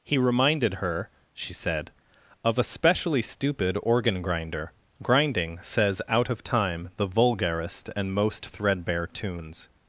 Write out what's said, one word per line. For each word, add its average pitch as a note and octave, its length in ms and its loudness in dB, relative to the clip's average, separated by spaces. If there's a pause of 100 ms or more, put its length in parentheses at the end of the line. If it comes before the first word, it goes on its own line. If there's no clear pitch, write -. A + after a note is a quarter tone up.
He D3 140 2
reminded B2+ 580 4
her, F#2 340 -2 (240)
she - 200 -12
said, D#2+ 380 -4 (520)
of A#2 140 2
a B2 60 2
specially D#3+ 580 2
stupid G2 640 -2
organ A2+ 380 2
grinder, E2 500 -4 (320)
grinding A2+ 580 0
says G2+ 460 0
out A#2+ 220 2
of A#2+ 140 -4
time F2+ 540 0
the G2+ 100 2
vulgarest F#2 880 0
and F#2+ 180 -2
most G#2 320 0
threadbare F2+ 640 0
tunes. E2+ 600 -8 (200)